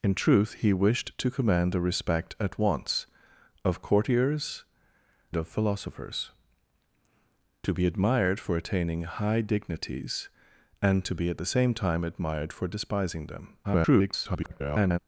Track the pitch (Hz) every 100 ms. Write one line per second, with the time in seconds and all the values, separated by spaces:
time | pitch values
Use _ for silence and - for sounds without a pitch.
0 | 101 92 - 117 104 - 107 95 98 120
1 | - - 123 - 117 87 87 90 87 -
2 | - 82 - - 101 - 107 76 - -
3 | - _ _ - _ _ 95 85 - 104
4 | 104 120 131 151 - - - _ _ _
5 | _ _ _ 82 82 - 107 98 82 -
6 | 55 - - _ _ _ _ _ _ _
7 | _ _ _ _ _ _ - 85 90 85
8 | 101 127 92 98 - 85 - 95 85 82
9 | 85 - 107 113 107 104 - 80 - 67
10 | - - - _ _ _ _ _ 101 95
11 | - 85 87 82 - 127 127 113 95 85
12 | 85 - 82 78 76 - 90 104 - 101
13 | 92 82 71 - - - 104 92 82 120
14 | 95 - - 90 - - 71 90 95 87